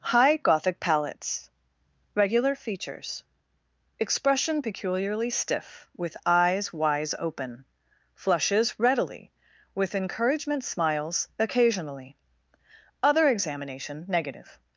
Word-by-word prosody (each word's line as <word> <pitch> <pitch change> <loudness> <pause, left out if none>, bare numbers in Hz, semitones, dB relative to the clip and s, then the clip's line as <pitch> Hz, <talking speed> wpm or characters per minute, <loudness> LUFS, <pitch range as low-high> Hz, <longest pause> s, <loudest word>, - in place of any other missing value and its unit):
High 265 +6 +6
Gothic 185 - +2
palates. 150 -3 -1 0.7
Regular 235 +7 +3
features. 215 -8 -7 0.8
Expression 280 +3 +2
peculiarly 205 +1 -2
stiff - - -3
with 170 -2 -5
eyes 175 +3 +3
wise 155 -1 0
open. 135 -6 -6 0.5
Flushes 220 +2 +2
readily. 250 +3 +1 0.5
With 195 0 -1
encouragement 260 - -1
smiles 160 -2 -1
occasionally. 185 - 0 0.9
Other 295 +2 +6
examination 145 - -3
negative. 165 -7 -4
190 Hz, 85 wpm, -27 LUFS, 155-240 Hz, 0.9 s, High